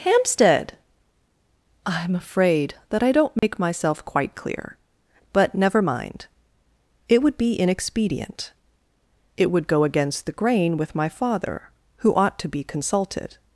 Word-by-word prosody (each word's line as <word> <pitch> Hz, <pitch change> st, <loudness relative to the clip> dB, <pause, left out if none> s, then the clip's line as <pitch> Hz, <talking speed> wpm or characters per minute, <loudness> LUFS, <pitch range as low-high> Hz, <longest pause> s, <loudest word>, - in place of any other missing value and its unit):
"Hampstead!" -, -, +4 dB, 1.1 s
"I 180 Hz, -4 st, -2 dB
am 180 Hz, +1 st, -2 dB
afraid 170 Hz, -4 st, +1 dB, 0.2 s
that 215 Hz, +2 st, 0 dB
I 255 Hz, -, +5 dB
don't 300 Hz, 0 st, +3 dB
make 220 Hz, -2 st, -1 dB
myself 170 Hz, -3 st, -1 dB
quite -, -, -2 dB
clear. -, -, -9 dB, 0.5 s
But 195 Hz, 0 st, +3 dB
never 195 Hz, +2 st, +3 dB
mind. 190 Hz, -, -3 dB, 0.8 s
It 235 Hz, +1 st, +6 dB
would 295 Hz, -2 st, +2 dB
be 235 Hz, -2 st, +1 dB
inexpedient. 190 Hz, +4 st, -2 dB, 0.9 s
It 185 Hz, -1 st, +3 dB
would 175 Hz, -3 st, 0 dB
go 150 Hz, -2 st, +3 dB
against 145 Hz, -2 st, -1 dB
the 160 Hz, -, -5 dB
grain 200 Hz, -5 st, +1 dB
with 155 Hz, +1 st, -5 dB
my 155 Hz, 0 st, 0 dB
father, 225 Hz, +4 st, -4 dB, 0.3 s
who 220 Hz, -4 st, +2 dB
ought 195 Hz, +1 st, +2 dB
to 175 Hz, -, -6 dB
be 145 Hz, -1 st, -6 dB
consulted." 190 Hz, +8 st, -4 dB
190 Hz, 140 wpm, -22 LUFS, 165-225 Hz, 1.1 s, It